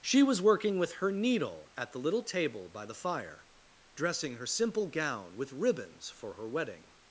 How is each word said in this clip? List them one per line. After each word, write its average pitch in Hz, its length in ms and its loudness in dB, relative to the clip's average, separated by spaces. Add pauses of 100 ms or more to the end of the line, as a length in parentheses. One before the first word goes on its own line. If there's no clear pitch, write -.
She 277 200 6
was 262 180 4
working 202 380 4
with 175 160 0
her 196 160 0
needle, 196 640 0
at 123 140 -6
the 127 80 -8
little 175 240 0
table 120 460 -2
by 104 180 -10
the 110 80 -10
fire; 160 500 -6 (480)
dressing 156 440 -2
her 123 100 -8
simple 214 400 0
gown 120 500 -4
with 131 160 -4
ribbons 135 560 -2
for 104 240 -10
her 110 160 -8
wedding. 117 420 -6 (180)